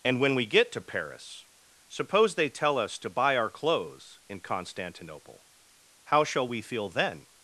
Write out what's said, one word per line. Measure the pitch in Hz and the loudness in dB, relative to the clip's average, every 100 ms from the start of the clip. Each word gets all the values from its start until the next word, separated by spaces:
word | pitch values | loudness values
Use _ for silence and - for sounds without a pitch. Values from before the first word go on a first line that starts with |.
And | 123 127 | 2 4
when | 139 | 4
we | 131 113 | 4 4
get | 196 233 | 4 4
to | - | -2
Paris, | - 98 76 65 - - - _ _ - _ | -4 -4 -4 -10 -16 -18 -20 _ _ -20 _
suppose | - 139 202 220 | -8 0 4 4
they | 175 147 | 2 -2
tell | - 147 139 | 0 0 2
us | 101 - | -2 -4
to | 110 | -6
buy | 98 135 131 | 2 2 4
our | 107 | 0
clothes | - 151 147 80 65 - - - | 0 0 0 -2 -12 -20 -20 -14
in | 98 | -12
Constantinople, | - 98 85 - - - 82 76 - - _ _ _ _ _ _ | -4 -4 -4 -8 -8 -10 -14 -14 -18 -20 _ _ _ _ _ _
how | - 147 | 0 2
shall | 151 147 123 | 2 0 -2
we | 120 | -4
feel | - 120 101 | -6 -6 -4
then? | 117 190 80 - - | -2 -2 -4 -16 -20